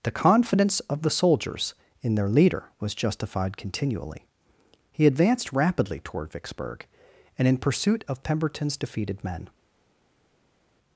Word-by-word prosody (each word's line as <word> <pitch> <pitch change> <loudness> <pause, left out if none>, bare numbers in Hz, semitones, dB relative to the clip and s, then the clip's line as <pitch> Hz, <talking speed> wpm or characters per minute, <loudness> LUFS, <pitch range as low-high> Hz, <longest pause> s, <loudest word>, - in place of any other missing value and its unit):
The - - -2
confidence 200 -4 +4
of 145 +2 -6
the 155 - +2
soldiers 170 -4 +2 0.3
in 115 -3 -1
their 100 -2 0
leader 155 - +4
was 105 0 -5
justified 100 -4 -4
continually. 100 - -6 0.7
He 155 - +2
advanced 170 - +4
rapidly 150 +7 0
toward - - -10
Vicksburg, - - -10 0.5
and 130 - +2
in 130 0 +4
pursuit 205 - 0
of 135 -1 -7
Pemberton's 155 -2 -2
defeated 100 -2 -6
men. 90 0 -8
135 Hz, 125 wpm, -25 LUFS, 105-165 Hz, 0.7 s, confidence